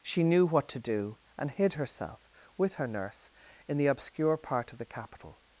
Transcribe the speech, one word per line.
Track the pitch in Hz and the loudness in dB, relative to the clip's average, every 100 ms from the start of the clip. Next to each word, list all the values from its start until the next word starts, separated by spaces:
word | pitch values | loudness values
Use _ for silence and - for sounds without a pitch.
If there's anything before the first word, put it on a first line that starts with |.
She | - - | 0 2
knew | 165 175 | 6 6
what | 180 156 - | 6 4 2
to | 131 | -6
do, | 117 107 101 110 _ - | 0 0 -2 -8 _ -6
and | 143 | -6
hid | - 196 | 0 0
herself, | 156 135 - 82 82 _ - - - | 2 -4 -4 -8 -10 _ -20 -18 -2
with | 190 | -2
her | - 127 | 0 -4
nurse, | 107 98 - - - - - - | -4 -6 -8 -14 -16 -20 -18 -4
in | 147 | 2
the | 143 | 2
obscure | 135 - - 156 156 | 2 -4 0 0 0
part | - 127 117 | 0 -2 -2
of | 120 | -10
the | |
capital. | 117 - 110 - 117 - _ _ | -10 -10 -12 -16 -20 -20 _ _